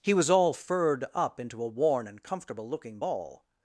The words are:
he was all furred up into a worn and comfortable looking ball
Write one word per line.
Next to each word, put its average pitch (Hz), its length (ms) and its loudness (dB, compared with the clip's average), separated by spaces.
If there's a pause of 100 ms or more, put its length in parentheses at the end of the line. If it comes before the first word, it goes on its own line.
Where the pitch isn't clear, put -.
he 202 140 2
was 165 160 4
all 180 220 6
furred 156 520 0 (100)
up 160 240 -2
into 117 240 -8
a 117 60 -4
worn 123 400 0
and 104 140 -16
comfortable 117 460 -8
looking 117 340 -10
ball 101 480 -6 (180)